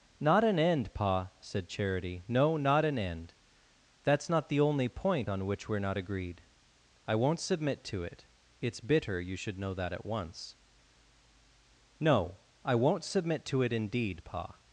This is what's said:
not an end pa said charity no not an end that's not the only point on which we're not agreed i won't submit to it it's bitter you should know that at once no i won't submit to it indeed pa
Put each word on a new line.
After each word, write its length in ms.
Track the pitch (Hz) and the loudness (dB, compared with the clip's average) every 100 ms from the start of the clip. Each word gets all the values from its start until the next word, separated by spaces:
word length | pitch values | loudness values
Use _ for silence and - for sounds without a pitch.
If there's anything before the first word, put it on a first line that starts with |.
| _ _ | _ _
not 240 | 143 190 | 4 6
an 140 | 226 180 | 4 4
end 380 | 165 160 104 | 4 2 0
pa 320 | - 101 92 95 _ | 0 2 2 -2 _
said 280 | - 104 87 | -6 -6 -6
charity 560 | - 101 92 90 90 87 | -2 0 0 -4 -8 -2
no 300 | 120 147 160 | 2 2 2
not 280 | 139 147 | 2 2
an 120 | 156 135 | 2 -2
end 380 | 95 82 85 _ _ _ _ _ _ _ | -4 -6 -10 _ _ _ _ _ _ _
that's 260 | - 143 - | 0 0 2
not 200 | 165 - | -2 2
the 100 | 143 | 2
only 300 | 147 143 123 | 4 4 0
point 400 | - 196 170 101 | 0 -2 0 0
on 180 | 98 | -2
which 220 | 95 98 - | -2 -2 -2
we're 160 | 107 | -2
not 140 | 98 98 | 0 -2
agreed 440 | 90 95 90 87 - _ _ _ _ _ | -4 -4 -4 -10 -18 _ _ _ _ _
i 100 | - | -2
won't 260 | 110 131 165 | 2 2 0
submit 420 | - 175 151 120 | -2 -2 0 -4
to 200 | - 98 | -6 -6
it 200 | 85 - - _ _ _ | -6 -10 -20 _ _ _
it's 180 | 123 - | -6 -6
bitter 400 | 110 156 - 90 | 2 2 2 -4
you 160 | 90 | -4
should 240 | 92 - 95 | -6 -6 -4
know 140 | 98 | -4
that 180 | 92 90 | -2 -4
at 140 | 90 | -4
once 500 | - 107 82 - - - _ _ _ _ _ _ _ _ _ _ _ _ _ _ | -4 -4 -6 -10 -16 -18 _ _ _ _ _ _ _ _ _ _ _ _ _ _
no 380 | 156 123 85 92 _ _ | 4 4 2 -8 _ _
i 120 | 139 | 0
won't 280 | 120 135 185 | 2 4 2
submit 420 | - 202 165 160 - | -2 -2 0 -4 -2
to 140 | 131 | 0
it 120 | 123 | 0
indeed 500 | 113 107 123 110 85 | 0 -2 -2 -2 -4
pa 320 | - 87 90 - _ | -8 -10 -10 -14 _